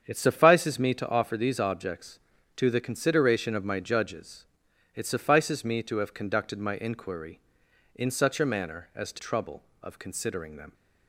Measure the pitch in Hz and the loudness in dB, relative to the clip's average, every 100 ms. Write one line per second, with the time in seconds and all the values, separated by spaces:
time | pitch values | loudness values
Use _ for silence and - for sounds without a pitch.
0 | - 113 139 - 160 175 156 127 127 123 | -10 2 2 8 8 8 4 0 0 0
1 | - 117 110 113 127 120 101 87 95 85 | 0 0 0 0 -2 0 -2 -2 -6 -8
2 | - - _ _ _ - 127 120 120 113 | -14 -20 _ _ _ 0 2 2 -2 -2
3 | 165 165 127 117 - 107 98 95 92 117 | 2 4 4 4 0 -4 -2 -4 0 -2
4 | 104 82 - - _ _ _ _ _ - | -2 -8 -18 -20 _ _ _ _ _ -10
5 | 110 123 - 151 - 147 117 113 110 107 | -4 -2 4 4 4 -4 -2 -4 -2 -4
6 | 101 - 104 107 - 101 104 101 113 117 | -4 -6 -2 -2 -2 -6 -4 -4 -6 -6
7 | - 85 80 82 _ _ _ _ _ - | -8 -8 -10 -16 _ _ _ _ _ -4
8 | 123 - 139 - 143 104 85 82 - - | -4 2 0 2 -2 0 -4 -10 -14 -10
9 | 101 - - 117 80 73 _ _ 90 - | -10 -10 -4 -4 -4 -14 _ _ -14 -12
10 | 98 - 113 95 80 73 73 _ _ _ | -10 -6 -6 -6 -10 -14 -18 _ _ _